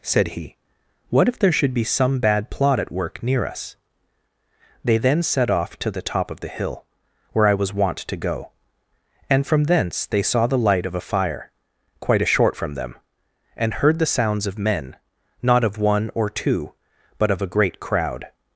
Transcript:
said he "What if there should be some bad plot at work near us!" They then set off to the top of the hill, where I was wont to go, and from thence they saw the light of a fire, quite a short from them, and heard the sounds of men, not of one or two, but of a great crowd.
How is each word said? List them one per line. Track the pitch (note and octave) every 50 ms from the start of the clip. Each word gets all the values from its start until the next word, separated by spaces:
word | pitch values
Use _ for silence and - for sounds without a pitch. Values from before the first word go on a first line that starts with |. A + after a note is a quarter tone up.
said | - - - A2 F#2+ -
he | - F2 D#2+ D2 _ _ _ _ _ _ _ _ _ _ _ _
"What | A#2 B2+ F3+
if | B3+ B3
there | - - F#3
should | D#3 - D3 C3 B2+
be | B2 A2
some | - - - C3+ - C3+ B2+
bad | A#2 G#2+ G#2 G#2+ G#2+ -
plot | - - C3+ C#3+ C3+ G#2+
at | F2+ -
work | - F#2 F2+ D#2+ _ -
near | - B2 C3+ B2+ E2
us!" | A#1+ - - - - - _ _ _ _ _ _ _ _ _ _ _ _ _ _ _ _ _ _ _ _ _ -
They | A#2+ A2+
then | A2+ A#2 B2+ C#3+ E3+
set | E3+ - - C#3 B2 A2+
off | G2 F2 E2+ - -
to | _ - A2
the | F#2 F#2+
top | - - - F#2+ F2+ -
of | D#2+ -
the | -
hill, | D#2 - - G#2 E2 C2 - _ _ _ _ _ _ _ _ _ _ _
where | A2 G#2+
I | G#2 G2+
was | G2 G2+ F#2+ G2+
wont | G2 G2+ F#2 D#2+
to | - - - G2
go, | E2+ E2 F2 D#2+ B1 - - _ _ _ _ _ _ _ _ _ _ _ _ _ _ _ _
and | C3+ C3+ C#3
from | - D#3 D3 D3+
thence | D3 F3 E3 G2+ F2 - - -
they | _ - G#2 F#2+
saw | - - A#2 A2+
the | B2 C3+ B2+
light | A#2 G#2 G2 F#2 F2
of | F#2 E2+
a | F2+
fire, | - - - G2 F#2+ F2 D2 - - _ _ _ _ _ _ _ _ _ _ _
quite | - - A#2 G2+
a | G2+ -
short | - - A#2+ G2+
from | - - F2 D2+ D2
them, | C2+ B1+ B1+ - - _ _ _ _ _ _ _ _ _ _ _
and | - A#2 A2 -
heard | - - D3+ D#3+ E3
the | E3
sounds | - - - A#2 G#2+ G#2+ G#2 G2
of | G2+ F#2 G#2+
men, | G2 A2 G2+ E2 C2+ C2 - _ _ _ _ _ _ _ _ _
not | - B2 B2 B2 A#2+
of | G#2 G2+ G#2+
one | G#2 G#2 G#2 G#2 G#2+ A2 _
or | A2+ A2 G2+
two, | _ - - D3 A#2 F2 D2+ D2 _ _ _ _ _ _ _ _ _ _
but | G#2+ G2+
of | G2 F2+
a | G2 F2+
great | - G#2 G#2 F2+ - _
crowd. | - - G#2+ F2+ E2 D2 B1 - - - _ _ _ _ _